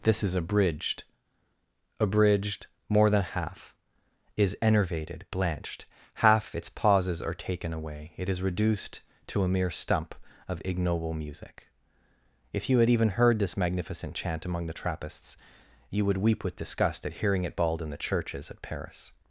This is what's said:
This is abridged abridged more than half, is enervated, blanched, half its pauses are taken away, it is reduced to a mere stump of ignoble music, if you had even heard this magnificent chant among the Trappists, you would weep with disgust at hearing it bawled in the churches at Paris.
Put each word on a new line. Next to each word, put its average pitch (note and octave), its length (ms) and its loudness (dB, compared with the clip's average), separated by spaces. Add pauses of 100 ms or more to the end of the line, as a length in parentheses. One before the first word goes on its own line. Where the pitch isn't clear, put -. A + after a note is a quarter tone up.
This A2 200 4
is F#2 100 0
abridged F2 680 0 (960)
abridged G#2 640 2 (240)
more G#2+ 220 6
than G2+ 100 4
half, - 540 -6 (600)
is G2 240 0
enervated, E2+ 720 0
blanched, F2+ 560 -4 (300)
half A2 400 4
its E2+ 120 -4
pauses F#2 540 2
are E2 140 -4
taken F2 360 -6
away, D#2 460 -8
it F2+ 100 -4
is F#2 140 -2
reduced G2+ 600 0 (260)
to G2+ 160 0
a F#2 40 2
mere F#2 220 2
stump - 460 -2 (320)
of F2+ 180 -6
ignoble F2 480 0
music, - 540 -10 (840)
if - 200 -2
you B2+ 80 6
had A#2 100 6
even A2+ 200 4
heard A#2+ 280 4
this G#2 180 0
magnificent F2+ 600 -2
chant E2 280 -4
among F2 220 -4
the E2 80 -6
Trappists, - 640 -6 (540)
you G#2 120 0
would G2 140 2
weep A2 260 2
with F2+ 120 -4
disgust - 500 -2
at D#2 80 -4
hearing G2 300 0
it E2+ 120 -6
bawled E2 280 0
in D#2 80 -6
the D2 140 -8
churches D#2+ 440 -4
at - 140 -14
Paris. - 480 -8 (200)